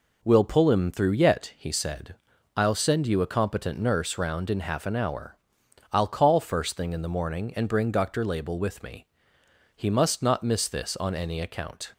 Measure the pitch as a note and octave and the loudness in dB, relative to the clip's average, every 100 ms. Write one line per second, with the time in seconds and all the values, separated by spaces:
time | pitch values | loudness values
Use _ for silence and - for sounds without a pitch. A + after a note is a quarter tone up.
0 | _ _ A2+ A2+ G#2 D#3 D#3+ G#2 F2+ - | _ _ 6 6 6 4 4 4 2 0
1 | F#2+ G#2+ E3 - - - - - - D2+ | 0 4 4 4 -4 -12 -6 -4 -4 -8
2 | - - _ _ _ - G#2 G#2+ - D3+ | -12 -20 _ _ _ 0 2 2 2 2
3 | C3 G2 F2+ - G#2+ G#2+ - C#2+ A#2 F2+ | 2 2 2 0 0 -2 -4 -2 0 0
4 | E2 - E2+ D#2+ F#2 G2 E2+ D#2 G2 A2+ | -2 -4 -4 -2 -2 -4 -2 -6 -4 -2
5 | G2+ C#2 - _ _ _ _ _ _ G2+ | -4 -6 -12 _ _ _ _ _ _ 0
6 | G#2 - D3 E3 - F2 D#2 - F2 E2 | 0 4 4 4 2 -4 -4 -4 -4 -4
7 | E2 F2+ E2 D#2+ A2+ - A2+ A2 A2+ G#2 | -2 -2 -2 -4 -6 -4 0 0 2 0
8 | F#2+ - A2 D#2+ D2+ F2 G2 - A#1+ - | 0 -2 -2 -4 -4 -4 -4 -6 -16 -16
9 | _ _ _ _ _ _ _ _ G#2 G#2+ | _ _ _ _ _ _ _ _ 0 2
10 | D#3+ - B2 B2+ A#2 A2+ - C#2 - - | 2 2 0 0 0 -2 -2 -6 -6 -6
11 | F#2+ E2+ E2+ E2 E2+ - E2 - - | -4 -4 -4 -4 -6 -8 -10 -12 -16